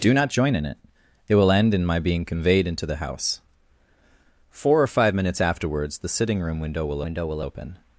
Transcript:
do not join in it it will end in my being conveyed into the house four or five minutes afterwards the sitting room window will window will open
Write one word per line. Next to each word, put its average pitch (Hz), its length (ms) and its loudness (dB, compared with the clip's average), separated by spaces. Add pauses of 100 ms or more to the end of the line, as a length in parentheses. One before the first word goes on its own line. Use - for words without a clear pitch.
do 120 140 4
not 139 160 0
join 127 240 2
in 76 100 -2
it 67 140 -8 (500)
it 107 60 4
will 98 160 6
end 104 240 4
in 90 100 0
my 85 140 0
being 85 260 -2
conveyed 87 400 2
into 85 220 -6
the 76 80 -4
house 71 440 -8 (1080)
four 151 320 2
or 135 60 4
five 110 260 2
minutes 95 260 0
afterwards 76 600 -2
the 87 100 -8
sitting 107 320 -2
room 80 180 -4
window 78 280 -4
will 71 160 -4
window 82 260 -6
will 78 160 -6
open 69 380 -12 (200)